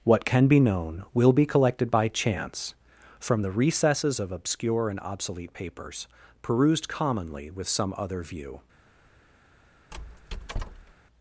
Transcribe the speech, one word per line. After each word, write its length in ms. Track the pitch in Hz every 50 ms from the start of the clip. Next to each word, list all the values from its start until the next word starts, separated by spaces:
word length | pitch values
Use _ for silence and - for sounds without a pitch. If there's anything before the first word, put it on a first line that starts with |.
| _
What 220 | 113 113 104 -
can 220 | - - 127 131
be 120 | 135 147 143
known, 440 | 135 117 95 90 82 80 80 90 - -
will 200 | _ 120 120 131
be 120 | 127 143 151
collected 460 | 143 - 147 135 123 127 - 120 117
by 160 | - 110 110
chance, 680 | 113 - - - 120 98 90 71 67 - - - - - _ _ _ _ _ - - - -
from 240 | - - 123 107
the 80 | 101 95
recesses 680 | 92 110 127 165 160 - - 151 143 - - 147 131 -
of 120 | 101 92
obscure 580 | 92 87 _ - - _ - 113 113 113 113 107
and 100 | 101 95
obsolete 560 | - 92 98 95 - - 92 90 85 -
papers, 560 | _ - 98 85 _ - - - - - - _ _ - - - _ _
perused 460 | - - 120 117 139 151 160 151 - -
commonly 600 | - - 160 139 123 101 87 80 73 71 73 76
with 200 | 87 98 90 -
some 260 | - - 107 95 95
other 280 | - 101 90 95 90 85
view. 380 | 78 - 78 71 67 65 - _ _ _ _ _ _ _ _ _ _ _ _ _ _ _ _ _ _ _ _ _ _ _ _ _ _ - - - - - - - _ - - - - - - - - - - - - _ _ _ _ _ _